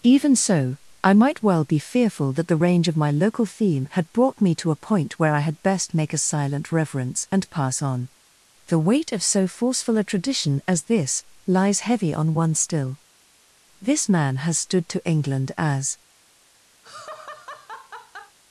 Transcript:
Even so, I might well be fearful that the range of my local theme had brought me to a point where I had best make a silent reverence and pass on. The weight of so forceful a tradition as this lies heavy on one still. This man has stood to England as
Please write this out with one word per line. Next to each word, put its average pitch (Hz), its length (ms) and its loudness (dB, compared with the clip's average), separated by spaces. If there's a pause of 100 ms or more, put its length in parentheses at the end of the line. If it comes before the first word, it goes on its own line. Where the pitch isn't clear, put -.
Even 269 320 6
so, 143 420 0 (260)
I 190 100 6
might 247 300 4
well 180 200 2
be 156 140 0
fearful 170 560 -2
that 165 140 -2
the 160 140 2
range 175 280 4
of 165 80 -2
my 151 160 2
local 196 340 0
theme 160 460 -2
had - 220 -4
brought 262 280 2
me 180 140 4
to 165 160 -2
a 151 60 0
point - 420 -2
where 156 140 2
I 147 80 0
had 156 200 -4
best 190 320 -2
make 156 200 0
a 160 40 -4
silent 143 540 -4
reverence 139 640 -4
and 196 180 0
pass 135 320 -2
on. 127 260 -4 (580)
The 170 120 2
weight 226 320 0
of 208 120 -6
so 190 260 0
forceful 240 480 -2
a 208 80 0
tradition 170 640 -2
as 185 140 0
this 185 420 -2 (220)
lies 190 340 2
heavy 208 320 0
on 156 220 0
one 160 200 0
still. 139 440 -4 (840)
This 277 280 0
man 147 280 2
has 160 200 -2
stood 185 320 -2
to - 160 -8
England 139 520 0
as 139 420 -2 (2500)